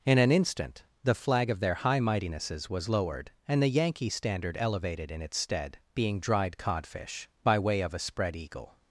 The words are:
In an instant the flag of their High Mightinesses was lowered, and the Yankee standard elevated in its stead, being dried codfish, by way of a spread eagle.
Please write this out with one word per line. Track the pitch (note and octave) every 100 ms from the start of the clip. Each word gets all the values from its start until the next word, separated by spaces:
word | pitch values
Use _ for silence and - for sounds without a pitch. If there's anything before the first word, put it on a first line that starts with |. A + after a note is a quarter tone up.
In | - C3
an | B2
instant | E3+ F3+ - C#2+ - _ _
the | C3
flag | A2+ - B2 A#2+
of | G2
their | F#2+
High | - B2+ C#3
Mightinesses | A2+ G#2+ F#2 D#2 - D#2 -
was | F#2 E2+
lowered, | G#2+ F2 D2 - _ -
and | C#3+
the | C#3
Yankee | C3 E3+ D#3+ A#2+
standard | - A2+ F#2+ F2 E2
elevated | A#2 G2+ F2 D#2+ D#2
in | D#2+
its | D#2 -
stead, | - E2 C#2+ - _
being | - A2 G2+
dried | F2+ G#2 F#2+ E2
codfish, | - E2+ - - - - - _
by | - G#2+
way | G2 G2+
of | F2
a | F2
spread | - - F#2
eagle. | E2 D#2 - A2 _ _